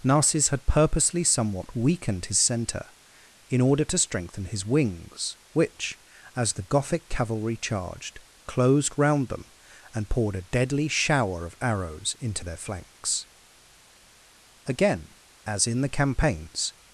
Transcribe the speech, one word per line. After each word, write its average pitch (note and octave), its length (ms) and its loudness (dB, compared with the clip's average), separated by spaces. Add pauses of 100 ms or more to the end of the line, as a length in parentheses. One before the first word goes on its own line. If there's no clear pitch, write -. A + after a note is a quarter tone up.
Narses C#3+ 460 4
had - 160 -2
purposely D#3+ 580 4
somewhat G#2 520 0
weakened A#2 500 0
his G2+ 140 0
centre - 520 -2 (580)
in B2+ 120 4
order C#3 240 4
to - 120 -2
strengthen F#2+ 480 -4
his F#2 200 -6
wings, G2+ 720 -2 (140)
which, - 500 -2 (340)
as B2 180 0
the G2 100 -6
Gothic - 460 -2
cavalry A2+ 480 -2
charged, - 600 -6 (260)
closed C3 520 2
round C#3+ 320 2
them - 240 -10 (400)
and G#2+ 160 -4
poured G#2+ 260 0
a F#2+ 60 -6
deadly B2+ 460 0
shower G#2 580 0
of E2 160 -12
arrows F#2+ 580 -2
into G#2+ 260 -4
their E2+ 120 -8
flanks. - 720 -8 (1400)
Again, C3 500 0 (280)
as G#2 240 -2
in A#2+ 140 0
the C#3 80 0
campaigns B2+ 840 0 (200)